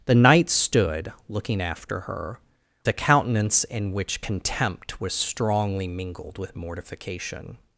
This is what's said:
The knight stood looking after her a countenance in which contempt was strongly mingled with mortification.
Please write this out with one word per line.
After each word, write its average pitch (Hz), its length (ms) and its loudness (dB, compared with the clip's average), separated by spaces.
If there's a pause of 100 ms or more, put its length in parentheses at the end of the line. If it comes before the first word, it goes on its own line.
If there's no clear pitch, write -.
The 123 100 6
knight 139 340 8
stood 82 640 0 (160)
looking 101 320 -4
after 87 400 -6
her 92 380 -10 (480)
a 107 40 2
countenance 113 720 2
in 104 260 -6
which 98 320 -6
contempt - 800 -4
was 95 140 -6
strongly 104 720 0
mingled 90 520 -8
with 92 180 -8
mortification. 85 1000 -10 (200)